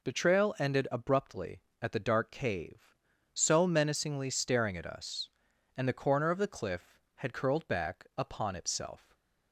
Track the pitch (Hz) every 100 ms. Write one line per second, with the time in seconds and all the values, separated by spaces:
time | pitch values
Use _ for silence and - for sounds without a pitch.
0 | - - 175 190 208 - 143 139 123 117
1 | 123 135 - 92 90 95 _ _ - 110
2 | 101 110 113 - 131 95 76 - _ _
3 | _ _ _ - - 156 180 160 147 147
4 | 156 139 135 - - 127 110 87 80 73
5 | - - - _ _ _ _ - 127 -
6 | 143 139 160 180 202 - 104 90 - _
7 | _ _ 135 - 131 151 - 92 80 -
8 | - - 135 - 104 90 - - - -
9 | _ _ _ _ _